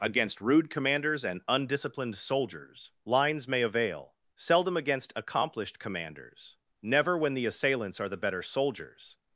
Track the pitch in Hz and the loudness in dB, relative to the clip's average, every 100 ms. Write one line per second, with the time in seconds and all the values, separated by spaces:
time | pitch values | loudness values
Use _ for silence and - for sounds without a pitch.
0 | 107 123 107 - 104 151 156 151 135 143 | 2 2 0 0 4 4 4 -2 0 2
1 | 147 151 113 90 - 131 131 139 139 - | 0 -2 -2 -4 0 0 2 -2 -2 -4
2 | 123 98 - 135 113 82 69 62 - _ | -6 -6 -2 -2 -2 -6 -16 -20 -20 _
3 | - 127 143 156 127 131 117 113 110 76 | 0 2 2 0 -2 0 2 2 2 -2
4 | 67 _ _ - - 170 180 175 139 135 | -12 _ _ -12 4 4 4 0 0 -2
5 | - - - 113 156 - 98 - 110 90 | -2 -10 -2 0 0 -2 -6 -6 -6 -6
6 | 82 71 62 - - - _ _ 104 135 | -6 -12 -18 -20 -20 -20 _ _ 2 2
7 | 151 175 151 131 117 - 139 131 101 - | 4 2 0 0 -2 0 0 0 -2 -4
8 | 101 92 101 92 - 135 139 101 69 - | -6 -2 -2 -2 -4 0 0 -2 -14 -16
9 | - - _ | -20 -20 _